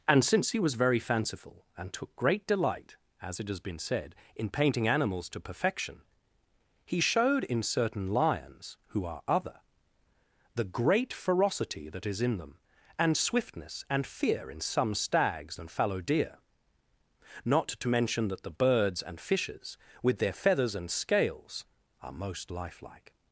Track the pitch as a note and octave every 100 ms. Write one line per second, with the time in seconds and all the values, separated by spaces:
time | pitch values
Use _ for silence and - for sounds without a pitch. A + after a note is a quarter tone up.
0 | - C#3+ - A3 B3 A3+ E3 A#2+ B2+ A#2+
1 | - A#2 G#2+ - - - _ - F#2 -
2 | - - B2 G3+ - G3 C#3+ C#2 - -
3 | _ _ F#2 F#2 G#2 F#2+ G2 E2+ - A#2
4 | D2 - - - G#2+ - D3 B2 A2 C#3+
5 | B2 F#2 - - - F2+ F#3+ - - -
6 | _ _ _ _ _ _ _ _ - F3+
7 | - A3+ B3 C#4 - A#2 G#2+ - A2+ G#2
8 | F#2+ A2 D#3 F#2 C2+ C#2 - - _ G#2
9 | F2 D#2 - D#3 - - _ _ _ _
10 | _ _ _ _ _ - G2 F2+ A#2+ G#3+
11 | C4 - - F3+ G3 - - F2+ D2+ F2+
12 | G#2+ G2 A#2+ G2+ D2+ C#2+ _ _ - -
13 | E3 D#3 - A#3+ - - - - - C#3
14 | C#3 - C4 A2+ C2+ D2+ - - A2+ G2+
15 | - E3+ B2 E2 D#2 - E2+ - A2 F#2+
16 | F2 D#3 - - _ _ _ _ _ _
17 | _ _ - - A#2+ D3 - - B2 A#2+
18 | A#2 - G#2+ F#2+ F#2+ - C3 B2 G2+ F2+
19 | E2 E2+ - F#3+ - - - - - -
20 | B2 A2 G2+ - G3 D#3+ A#2+ G2+ F2 -
21 | - G#3 A#2+ D2 - - - _ _ _
22 | C2+ C2+ G2 F2+ - F2+ F2 - - -
23 | - _ _